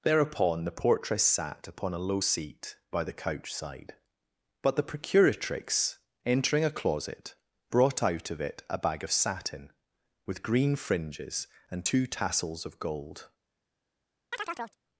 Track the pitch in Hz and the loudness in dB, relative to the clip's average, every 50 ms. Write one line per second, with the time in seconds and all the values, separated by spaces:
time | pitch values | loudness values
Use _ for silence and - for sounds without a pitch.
0 | _ 147 156 156 147 151 - - 98 87 82 82 82 85 - - - 117 113 - | _ 4 4 4 4 2 2 2 2 2 2 0 -2 -4 -4 0 4 4 4 4
1 | - - 110 104 - - - - 80 73 - - - - 82 - - 92 90 85 | 2 -2 0 2 2 2 2 2 -2 -6 -8 -12 -14 -16 -10 -6 -4 -4 -2 -2
2 | 90 95 98 98 98 - - - 78 76 - _ - - - _ _ _ - 85 | -2 0 0 0 0 0 -2 -2 -4 -10 -12 _ -16 -16 -16 _ _ _ -4 -2
3 | 82 80 82 - - 85 78 71 - - - - 80 73 67 67 - - - _ | -2 -2 -6 -4 -4 -4 -4 -4 -8 -10 -10 -10 -10 -10 -12 -12 -16 -18 -20 _
4 | _ _ _ _ _ _ _ _ _ _ _ _ - 135 135 147 - - - 143 | _ _ _ _ _ _ _ _ _ _ _ _ 0 2 2 2 -2 -2 -8 -10
5 | - - - 196 196 151 110 - - - 76 - - - - - - - - _ | -6 4 8 8 8 8 6 2 -4 -4 -4 -6 -4 -2 -2 0 0 -2 -4 _
6 | _ _ _ _ _ 120 123 135 131 - - 151 160 156 151 - - 90 76 76 | _ _ _ _ _ 2 2 2 4 2 2 4 2 2 0 2 0 2 2 2
7 | - - - - _ - - _ _ _ _ _ _ _ - 120 127 139 135 - | -4 -6 -10 -12 _ -20 -20 _ _ _ _ _ _ _ 4 6 6 6 4 2
8 | 123 98 85 82 - - 85 76 76 71 - - _ - - 90 - 82 78 78 | 2 2 2 0 -4 -6 -4 -2 -4 -4 -4 -8 _ -6 -4 0 0 0 0 -2
9 | - 78 - - - 107 95 92 - - - 71 71 - _ _ _ _ _ _ | -4 -2 0 0 0 0 -2 -4 -8 -8 -10 -10 -14 -18 _ _ _ _ _ _
10 | _ _ _ _ _ - 92 - - - 113 127 139 143 143 139 - - 101 85 | _ _ _ _ _ -8 -8 -6 -2 0 2 2 4 2 0 -2 0 0 0 0
11 | 80 76 71 - 71 - - - - _ _ - _ _ 92 90 90 - - 131 | 0 -6 -8 -10 -10 -8 -6 -8 -8 _ _ -20 _ _ -8 -4 -2 2 2 2
12 | 127 127 - - 101 92 - - - 80 80 80 - 80 - _ - 82 78 76 | 2 0 -2 -2 -2 0 0 -2 -2 -2 -6 -8 -10 -12 -10 _ -4 -4 -4 -4
13 | 71 78 80 - - - _ _ _ _ _ _ _ _ _ _ _ _ _ _ | -6 -10 -14 -16 -18 -20 _ _ _ _ _ _ _ _ _ _ _ _ _ _
14 | _ _ _ _ _ _ - 480 427 415 339 - 233 220 _ _ _ _ _ | _ _ _ _ _ _ -10 -8 -8 -8 -6 -8 -8 -10 _ _ _ _ _